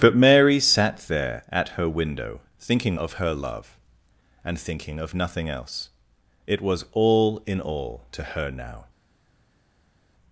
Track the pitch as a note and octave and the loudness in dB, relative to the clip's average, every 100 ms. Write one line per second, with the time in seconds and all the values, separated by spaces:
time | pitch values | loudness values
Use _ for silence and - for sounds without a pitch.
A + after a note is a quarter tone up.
0 | A#2 A#2+ C3 C#3 C#3+ C#3+ - - G#2+ - | 6 8 8 8 6 4 2 2 2 -2
1 | - D#2 C2 A#1 - F2 - - E2+ D#2+ | -4 -2 -2 -8 -6 -4 -4 -2 -2 -2
2 | D#2+ C2 A1 A1 _ _ - A#2+ A2+ E2+ | -4 -4 -10 -12 _ _ -2 0 0 -2
3 | D#2+ - F2 D2+ C2+ A1 - _ _ _ | -6 -4 -2 -2 -6 -8 -14 _ _ _
4 | _ _ _ _ F2 E2+ - D#2+ - D2+ | _ _ _ _ -8 -8 -6 -8 -8 -8
5 | D#2+ F2+ F2 F2 D#2+ C2+ - - - _ | -6 -4 -4 -4 -6 -8 -10 -14 -14 _
6 | _ _ _ _ - G2+ F#2+ F2+ - A2 | _ _ _ _ -6 -2 -2 -4 -2 2
7 | A2 A2 A2 G#2+ - F#2 - D2+ B1 A1+ | 4 6 4 0 -4 -4 -4 -6 -6 -10
8 | - - D#2 - C#2+ C2 A#1+ A1 - _ | -14 -12 -8 -6 -6 -8 -12 -14 -20 _
9 | _ _ _ _ _ _ _ _ _ _ | _ _ _ _ _ _ _ _ _ _
10 | _ _ _ | _ _ _